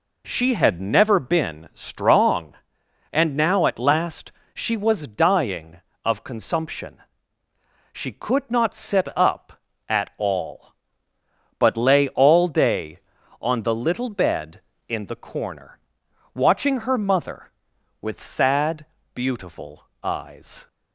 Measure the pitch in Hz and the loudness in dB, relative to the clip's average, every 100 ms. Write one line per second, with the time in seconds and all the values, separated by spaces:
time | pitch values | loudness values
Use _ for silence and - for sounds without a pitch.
0 | _ _ - - 254 208 131 85 95 143 | _ _ -10 -2 -2 2 2 2 0 2
1 | 208 196 131 175 98 76 80 - - - | 4 2 2 0 0 -6 -16 -14 -14 0
2 | 101 156 226 98 78 - _ _ _ _ | 4 4 4 -2 -6 -20 _ _ _ _
3 | _ - 165 139 156 196 151 - 131 156 | _ -2 0 0 0 2 0 2 2 2
4 | 170 - - _ _ - - 226 214 202 | -2 -10 -20 _ _ -10 -4 -2 0 -2
5 | 143 107 165 196 117 90 80 85 _ _ | -4 2 2 4 0 -4 -8 -20 _ _
6 | 113 113 - 113 - 160 160 - 78 - | -2 -2 -4 -10 -4 -4 -4 -10 -12 -14
7 | _ _ _ _ _ _ _ _ _ - | _ _ _ _ _ _ _ _ _ -10
8 | 131 - - 269 - 240 233 - - 196 | -10 -8 -2 -2 0 0 0 -4 0 0
9 | 165 - 175 - _ - _ _ _ 107 | 0 2 2 2 _ -20 _ _ _ -2
10 | 101 _ 104 92 80 69 - _ _ _ | -2 _ 0 0 -2 -10 -20 _ _ _
11 | _ _ _ _ _ _ 117 117 123 143 | _ _ _ _ _ _ 2 4 4 4
12 | 139 - 139 170 175 156 127 98 80 78 | 2 4 6 6 4 2 2 0 -6 -14
13 | _ _ _ - 120 120 110 113 131 170 | _ _ _ -6 -2 0 0 0 -2 -2
14 | 247 202 143 85 78 92 _ _ _ 113 | -6 0 0 0 -6 -18 _ _ _ -6
15 | 101 117 - 151 104 76 69 - _ _ | -6 -10 -8 -6 -6 -8 -18 -20 _ _
16 | _ _ _ 127 135 196 277 262 214 254 | _ _ _ 0 2 2 0 -2 -2 -2
17 | 196 185 - 71 - _ _ _ _ _ | 2 0 0 -12 -16 _ _ _ _ _
18 | 107 104 - - 135 139 151 156 - _ | -8 -8 -10 0 2 2 0 -4 -12 _
19 | _ - 127 123 90 - 73 76 _ _ | _ -6 -4 -4 -8 -12 -14 -16 _ _
20 | 95 80 73 73 - - - _ _ | -4 -4 -6 -18 -18 -18 -20 _ _